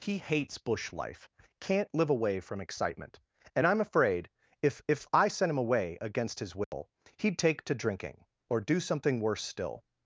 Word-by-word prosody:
He 200 -1 -1
hates 155 -6 -1
bush - - -3
life, - - -9 0.3
can't 195 +1 0
live 160 +1 +3
away 115 -8 +2
from 95 +2 -8
excitement, 95 - -5 0.4
and - - +6
I'm 205 - +5
afraid, 90 - +3 0.3
if 145 - +2
if 150 -2 +1
I - - +8
sent 190 -4 +1
him 145 - 0
away 115 -9 +1
against 115 +1 -3
his 95 -2 -7
will, 105 +1 -6 0.3
he'd 210 -5 +1
take 160 -4 +3
to 145 - 0
drinking, 110 -5 -5 0.2
or 115 -2 +1
do 155 - +2
something 145 -8 0
worse 105 -4 0
still. - - -6
135 Hz, 180 wpm, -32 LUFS, 105-165 Hz, 0.4 s, I